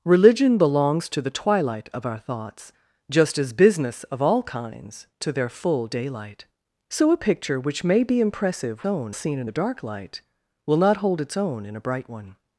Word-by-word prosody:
Religion 225 +8 +7
belongs 145 0 +2
to 150 - -4
the 135 - -4
twilight 135 - -1
of 125 0 -7
our 115 -2 -5
thoughts, 110 -1 -11 0.4
just 155 0 +4
as 135 -4 -2
business 155 - +4
of 135 - -9
all 215 - +3
kinds 115 - -11
to 155 - -3
their 135 -4 -2
full 140 -3 -2
daylight. 115 -3 -8 0.4
So 315 0 +3
a 340 - +4
picture 165 - -1
which 145 +4 -4
may 185 +6 +4
be 250 -1 +1
impressive 185 - -2
own 170 - -3
seen 145 +7 -5
in 125 -3 -6
a 110 - -8
dark 210 - -4
light 105 -5 -10 0.4
will 150 +1 +2
not 200 +3 +5
hold 185 -6 -1
its 145 +7 -7
own 170 - -3
in 105 +1 -12
a 110 - -13
bright 130 -1 -5
one. 105 -4 -15
145 Hz, 190 wpm, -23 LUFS, 115-190 Hz, 0.4 s, Religion